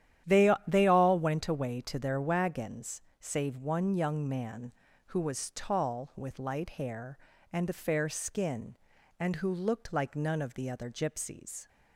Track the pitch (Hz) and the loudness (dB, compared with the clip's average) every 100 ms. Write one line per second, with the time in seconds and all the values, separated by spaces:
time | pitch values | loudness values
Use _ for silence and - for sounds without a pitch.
0 | _ _ 165 196 202 - - 196 196 180 | _ _ 4 6 8 4 2 4 8 8
1 | 180 185 160 156 - 151 127 123 - 139 | 8 6 2 0 0 -2 -2 -4 -6 -4
2 | 135 135 139 175 185 147 107 113 - - | -2 0 0 2 0 -2 -8 -10 -12 -14
3 | _ _ - 151 143 127 139 165 190 185 | _ _ -6 -2 -2 -4 -2 0 2 2
4 | 151 151 143 131 113 110 120 _ _ _ | 0 0 -2 -2 -4 -8 -12 _ _ _
5 | _ 185 160 131 - - - 196 139 120 | _ -2 -2 -4 -8 -10 -2 0 0 -2
6 | 139 - 135 - 131 139 170 - 131 113 | -8 -8 -10 -6 -4 -4 -6 -4 -6 -6
7 | 127 135 - _ _ 175 175 175 - 156 | -10 -14 -20 _ _ -2 -2 -2 0 2
8 | 151 - - - 180 117 120 127 _ _ | 0 -4 -6 -2 -2 -2 -8 -16 _ _
9 | _ _ 180 160 190 175 190 233 - 160 | _ _ -2 0 -2 0 -2 -2 -2 -2
10 | 135 147 156 160 135 - 131 123 120 - | -2 -2 0 0 -4 -4 -6 -6 -8 -4
11 | 156 - - - - - - _ _ | -4 -4 -10 -12 -14 -14 -16 _ _